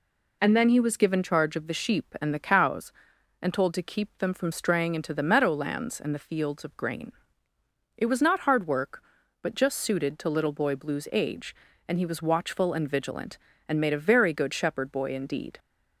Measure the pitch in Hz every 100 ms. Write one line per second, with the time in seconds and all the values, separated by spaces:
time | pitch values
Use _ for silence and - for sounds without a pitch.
0 | _ _ _ _ 208 220 233 247 233 -
1 | 196 185 185 165 156 160 156 160 - 196
2 | - - 151 147 - 196 147 - - _
3 | _ _ _ _ 180 190 185 175 - -
4 | 208 _ 185 185 170 - - 170 170 160
5 | - 151 147 240 226 147 143 139 156 -
6 | 151 147 - 156 147 147 143 - 117 123
7 | - _ _ _ _ _ _ _ _ -
8 | 226 247 311 381 - 254 160 131 139 -
9 | _ _ _ _ - - 277 - - 190
10 | 143 151 170 156 156 147 147 139 151 143
11 | - 214 139 - - - _ _ - 175
12 | 175 165 160 160 - - 180 156 147 139
13 | - - - - _ _ - 156 151 147
14 | 160 240 190 151 139 - 165 - 135 135
15 | 135 131 135 143 - - _ _ _ _